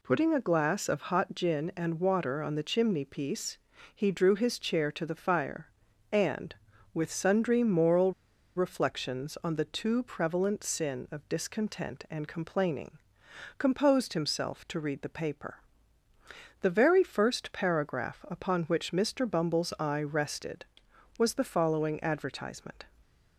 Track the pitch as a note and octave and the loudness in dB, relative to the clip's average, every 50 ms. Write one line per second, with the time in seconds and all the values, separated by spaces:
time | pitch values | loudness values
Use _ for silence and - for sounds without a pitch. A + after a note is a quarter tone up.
0 | _ - B3+ D4 D#4+ D#4+ D#4+ C4+ - F3+ E3+ D#3+ D3 D3+ F3+ G#3+ - - C3 C#3 | _ 2 2 4 4 2 2 0 2 2 2 2 2 2 0 -2 -2 -2 -4 -4
1 | - - F#3 F3+ - - - - F#3 F3 D#3+ C#3+ D3+ F3 - - E3+ E3+ E3 D#3+ | -2 -2 0 0 0 -2 -4 -2 0 0 0 0 -2 -4 -6 -4 -4 -4 -2 0
2 | F3+ F#3+ F#3+ F3+ D#3 B2+ C3 D3+ D3+ D3 D3+ D3+ D3+ - - A#3 A#3 A3+ F#3+ D3 | 0 0 0 0 -2 -2 -4 -4 -4 -4 -4 -4 -4 -2 0 0 2 2 0 -2
3 | C#3+ _ - - C#3+ C3+ A3+ - - - - _ _ _ _ - - - _ - | -4 _ -6 -6 -4 -4 -4 -6 -6 -10 -10 _ _ _ _ -20 -20 -20 _ 0
4 | G#3+ G3+ F3 - F#3+ F#3 G#3 F#3+ A#3+ B3 - - - - F#3+ E3 D3+ D3 - - | 0 0 2 4 4 4 6 4 2 0 -2 -2 -4 -2 0 0 0 0 -2 -6
5 | E3+ D3+ D#3+ - - - F3+ D#3+ - - - - D#3+ _ _ _ _ _ _ _ | -6 -6 -6 -4 0 0 2 2 0 -2 -8 -12 -14 _ _ _ _ _ _ _
6 | _ _ - G#3 G3 D3+ - - - - - - _ - _ - - - _ E3 | _ _ 2 4 4 4 0 -4 -8 -12 -14 -18 _ -20 _ -20 -20 -8 _ -2
7 | D#3+ - - - - F#3 G3+ A3 A3 - A#3+ A#3+ A#3+ A3+ F#3 D#3+ E3 E3 E3+ F3+ | -2 -2 -4 0 4 4 4 4 4 4 2 4 4 4 4 4 6 6 6 4
8 | F#3 F#3+ F#3 _ _ _ _ _ _ _ _ F3+ F3+ F3 - - D#3+ C3 - - | 4 2 0 _ _ _ _ _ _ _ _ -2 -2 -2 0 0 0 0 0 -4
9 | - C#3+ B2+ B2+ C3+ D3+ - - - E3+ D#3+ D3+ D3+ - - - - A3 A#3 B3 | -6 -6 -4 -6 -6 -8 -10 -6 -4 -2 0 0 -2 -4 -4 -4 -2 0 0 0
10 | B3 - - - E3+ D#3+ E3 F3+ F#3+ G3+ G#3+ G3 - - - - E3 C#3+ C3 B2 | -2 -4 -2 -2 0 0 2 0 0 0 0 -2 -4 -6 -4 -2 -2 -2 -4 -6
11 | C3+ - - D3 - _ E3 D#3+ - - - A3 G#3+ G3+ - - D#3 C3+ - - | -8 -8 -10 -12 -6 _ -4 -4 -4 -6 -4 -4 -4 -4 -4 -6 -6 -6 -6 -10
12 | - _ D#3+ D#3 D3+ - - E3+ E3 - - G3 F#3+ F3+ D3 A2 D#2+ - - - | -12 _ -8 -8 -8 -6 -6 -8 -8 -4 0 0 0 0 0 -4 -8 -12 -16 -20
13 | _ _ _ _ _ - - - - - - _ - C4+ C4 - C4+ C#4+ C4+ C4 | _ _ _ _ _ -20 -20 -18 -18 -18 -8 _ 0 0 2 6 6 6 6 6
14 | - - - F3+ D3+ - - - C3+ - - - - - - E3 D3+ D3 C#3 C3+ | 2 0 -2 -2 -2 -2 -2 -4 -4 -6 -6 -10 -12 -6 -6 -4 -2 -2 -4 -4
15 | - D3 _ - E3 D#3 - _ - - - - _ _ _ _ _ _ _ _ | -8 -10 _ -4 -4 -4 -4 _ -10 -12 -12 -12 _ _ _ _ _ _ _ _
16 | _ _ _ _ _ - - - - - _ _ - F#3+ F3 G#3+ B3 D#4+ F4+ F#4+ | _ _ _ _ _ -20 -20 -20 -20 -20 _ _ 0 2 4 6 6 8 8 6
17 | F4 - - - G#3 B3 B3+ - - - - - G3+ F3+ E3+ D#3 D3 - - B2+ | 4 4 2 2 2 2 2 -2 -8 -10 -6 -2 0 2 2 2 0 -2 -4 -4
18 | A2 - - - - - F3 - - G3+ F#3 F3 E3 D3 E3+ D#3 - - - F3+ | -4 -4 -8 -12 -12 -12 -10 -6 -2 0 0 0 2 0 0 0 0 0 0 0
19 | G#3+ - - - C4 G#3+ - E3 E3 E3+ E3 E3 F3 - - - D#3+ D3 D3 D3+ | 0 0 0 -2 -2 0 2 0 2 2 2 2 0 0 -4 -4 -2 -2 0 -2
20 | D3+ C#3+ D3+ D3+ D3 C#3+ - - - - - - - _ _ - _ _ _ - | -2 0 0 0 0 0 -4 -8 -8 -10 -10 -10 -14 _ _ -20 _ _ _ -20
21 | - _ _ - A#3 A3+ - - B3+ - - F3+ E3 D#3+ D#3+ D#3 D#3 D#3 D#3 - | -20 _ _ 0 0 2 2 -2 -4 0 2 2 2 2 2 2 0 -2 -2 -2
22 | - E3 D#3 D3 - C3+ - - - - - - _ - - - - - _ - | -2 -2 -2 -2 -4 -8 -8 -8 -10 -10 -10 -12 _ -16 -16 -16 -20 -20 _ -20
23 | _ _ _ _ _ _ _ | _ _ _ _ _ _ _